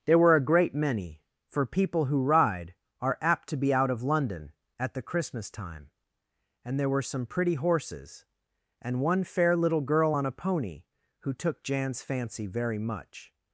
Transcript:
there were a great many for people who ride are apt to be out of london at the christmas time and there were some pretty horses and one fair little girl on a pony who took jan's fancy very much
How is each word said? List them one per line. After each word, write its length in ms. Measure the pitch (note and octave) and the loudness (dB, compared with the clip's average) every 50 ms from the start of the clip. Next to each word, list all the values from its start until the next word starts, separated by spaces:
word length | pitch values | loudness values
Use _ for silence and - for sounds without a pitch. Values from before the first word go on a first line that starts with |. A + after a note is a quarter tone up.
| _ | _
there 120 | - D#3+ | 6 6
were 180 | E3+ E3+ E3+ E3 | 6 8 8 6
a 80 | D3+ C3 | 6 4
great 300 | C3+ D#3+ F3 F3+ - - | 4 4 4 4 2 0
many 500 | D3 D3+ D3 B2 G#2 F2+ E2+ D2+ - _ _ _ _ _ | -2 0 0 0 -2 -4 -6 -12 -16 _ _ _ _ _
for 180 | _ - D3 C3+ | _ -2 -2 -2
people 400 | - - F#3+ G3 F3 - E3 D3 | 0 2 0 0 2 2 0 0
who 180 | B2+ D3 C#3 B2+ | 2 0 0 2
ride 500 | C3+ D3+ E3 D3+ A2+ F#2+ F2+ E2+ E2+ - _ _ _ _ _ | 4 4 4 4 2 0 -4 -8 -12 -14 _ _ _ _ _
are 180 | B2 C3+ - - | -2 -2 -2 0
apt 280 | D#3 E3 F3 - _ - | 0 0 0 0 _ -6
to 80 | D#3 | -4
be 160 | C3 C#3 C3+ C3 | 0 2 2 4
out 180 | C3 C3+ B2+ | 2 2 2
of 100 | B2+ A2+ | 0 -2
london 520 | B2 C3+ D3+ D#3 C#3+ A2 F#2 D#2 D#2 D2 _ _ _ _ _ - | 0 0 0 0 0 -2 -4 -6 -10 -14 _ _ _ _ _ -8
at 140 | B2 B2+ _ | -8 -6 _
the 80 | C3 | -10
christmas 480 | - - - F3 D#3 - - A#2+ G2+ - | -10 -4 -4 -4 -4 -4 -8 -10 -10 -10
time 400 | - - G2 E2+ D#2+ D2+ D2 C#2+ _ _ _ _ _ _ _ _ _ _ _ _ _ _ _ | -10 -10 -10 -10 -12 -14 -16 -20 _ _ _ _ _ _ _ _ _ _ _ _ _ _ _
and 140 | A#2+ C3+ C#3 | -4 -2 -2
there 100 | C#3 C3+ | 0 0
were 120 | C3+ C#3 | 0 0
some 240 | C3 - - C3 B2 | -2 -2 -6 -6 -6
pretty 300 | - - F3+ F3+ F3 E3+ | -4 -2 0 0 0 0
horses 720 | C3 C#3+ F3 E3+ D#3 - - F2 C#2 C#2 C#2+ - - _ _ _ _ _ _ _ _ _ _ _ _ | 0 0 0 0 0 -2 -6 -12 -12 -14 -16 -20 -20 _ _ _ _ _ _ _ _ _ _ _ _
and 200 | - B2 B2 B2 | -6 -4 -2 -2
one 220 | C3+ D#3+ F3+ F#3+ F#3 | 0 0 0 0 -2
fair 320 | - - F3+ F3 E3+ F3 | -2 0 2 2 4 4
little 260 | E3+ E3 E3 E3 D#3 | 4 2 2 2 0
girl 320 | C#3 B2 D3+ D#3+ D#3+ D#3 | 0 2 2 2 4 2
on 140 | D3+ C#3+ C#3 | 2 0 0
a 60 | C3+ | -2
pony 540 | - - - F#3+ F#3 E3 A#2+ F#2 D#2 D2 _ _ _ _ _ _ _ _ | -4 -4 -4 -2 -2 -2 -2 -4 -8 -12 _ _ _ _ _ _ _ _
who 140 | - C#3+ C3 | -6 -6 -6
took 300 | - - E3+ D3 _ _ | -2 -4 -4 -4 _ _
jan's 380 | - C#3 C3+ C3+ C3+ B2+ - | -4 -2 -2 -2 -4 -4 -8
fancy 440 | - - C#3 B2+ A#2+ A2 - - G#2+ | -6 -6 -4 -4 -4 -6 -6 -8 -8
very 300 | G2 F#2 A#2 A#2+ A#2+ A2 | -4 -4 -2 -2 -2 -2
much 560 | G#2 A2 A2+ A2 F2+ - _ - - - - _ _ _ _ | -2 -2 -4 -4 -6 -10 _ -20 -20 -20 -20 _ _ _ _